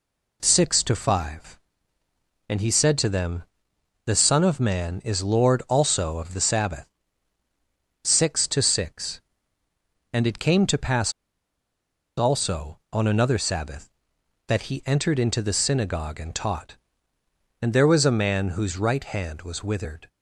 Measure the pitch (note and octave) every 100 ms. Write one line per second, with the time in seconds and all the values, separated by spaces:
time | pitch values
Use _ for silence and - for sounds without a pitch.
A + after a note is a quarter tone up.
0 | _ _ _ _ - - F3 - - A2+
1 | - F#2+ D#2 D2+ - - _ _ _ _
2 | _ _ _ _ - G#2 A2 - D3+ D3
3 | A2+ F#2+ F2 F2 - _ _ _ _ _
4 | - G#2 - C#3+ F#3 C#3+ A#2 F2+ E2+ F2+
5 | A#2+ G2 G2 A2+ B2+ B2+ - C3 D3 -
6 | E2 E2 E2 F#2 - A2 G#2 - - _
7 | _ _ _ _ _ _ _ _ _ _
8 | - - D#3+ - - - - - E2+ -
9 | - - _ _ _ _ _ _ _ _
10 | _ A#2+ A#2 - - F#3 G3 C#3+ - B2+
11 | - - _ _ _ _ _ _ _ _
12 | _ - A#2+ C#3+ - E2 D2 - _ A2
13 | A2 G#2+ B2+ A#2 - E2+ D2 D2 - _
14 | _ _ _ _ - A2+ - C3+ - D3
15 | E3+ C#3+ A#2 A#2+ G#2 F#2+ - C#3 G2 E2
16 | D#2 D2+ D#2+ - A2 E2+ - - _ _
17 | _ _ _ _ _ _ A#2+ A#2+ D3 D#3+
18 | C#3 A2+ G2+ G2 G2 E2+ G#2 F2 A2 C3+
19 | - G#2+ E2+ D#2 F2 E2+ G2+ G#2 E2 D#2
20 | - _